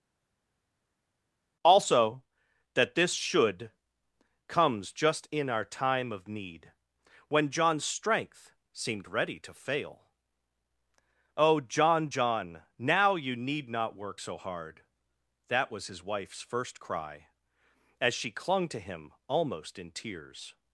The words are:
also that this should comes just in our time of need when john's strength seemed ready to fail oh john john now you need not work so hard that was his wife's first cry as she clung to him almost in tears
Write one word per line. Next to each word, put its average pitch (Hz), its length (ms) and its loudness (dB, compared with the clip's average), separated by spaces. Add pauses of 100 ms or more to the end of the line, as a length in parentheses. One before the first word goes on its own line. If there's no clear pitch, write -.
(1600)
also 131 600 6 (520)
that 123 200 4
this 170 180 4
should 110 580 2 (760)
comes 131 460 2
just 156 380 0
in 147 180 -2
our 110 160 -2
time 127 480 -2
of 92 160 -10
need 95 440 -12 (560)
when 147 220 2
john's 160 340 2
strength - 680 -4 (200)
seemed 101 340 -6
ready 104 320 -4
to - 140 -18
fail 104 540 -8 (1300)
oh 156 240 4
john 156 500 4
john 113 540 -2 (140)
now 190 380 2
you 131 200 -6
need 131 340 -6
not 113 260 -4
work 98 260 -10
so 92 180 -10
hard 82 460 -10 (640)
that 127 240 -2
was 107 160 -10
his 87 160 -14
wife's 98 380 -8
first - 380 -8
cry 76 500 -8 (720)
as 120 120 2
she - 180 -8
clung 180 380 -2
to 127 100 -8
him 87 340 -12 (140)
almost 131 520 -4
in 87 120 -14
tears 80 640 -14 (200)